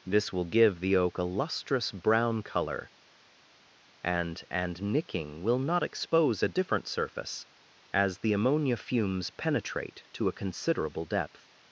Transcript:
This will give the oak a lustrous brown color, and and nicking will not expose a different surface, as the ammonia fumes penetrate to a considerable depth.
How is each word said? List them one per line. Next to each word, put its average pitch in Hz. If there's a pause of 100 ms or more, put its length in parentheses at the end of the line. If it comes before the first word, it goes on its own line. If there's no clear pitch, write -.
This 101
will 90
give 101
the 95
oak 90
a 90
lustrous 120
brown 113
color, 78 (1120)
and 85
and 87
nicking 90
will 117
not 151
expose 151
a 98
different -
surface, - (440)
as 98
the 107
ammonia 127
fumes 95
penetrate -
to 104
a 90
considerable 85
depth. - (200)